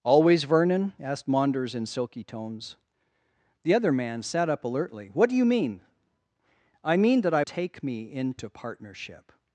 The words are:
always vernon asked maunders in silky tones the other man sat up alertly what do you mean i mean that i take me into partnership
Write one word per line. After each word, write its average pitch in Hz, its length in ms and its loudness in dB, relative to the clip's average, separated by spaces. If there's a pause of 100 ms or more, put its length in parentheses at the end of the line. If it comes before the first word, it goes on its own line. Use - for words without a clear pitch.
always 156 420 6
vernon 180 560 2
asked 139 260 -6
maunders 135 480 0
in 113 100 -4
silky 120 380 -8
tones 110 540 -12 (880)
the 170 100 4
other 226 160 2
man 117 320 -2
sat 165 260 -2
up 147 140 -2
alertly 120 500 -6
what 214 160 2
do 254 60 -4
you 254 100 2
mean 160 360 0 (1040)
i 160 100 0
mean 226 280 4
that 165 120 0
i 147 80 2
take 175 420 -6
me 113 280 -6
into 131 380 -6
partnership 101 840 -14 (200)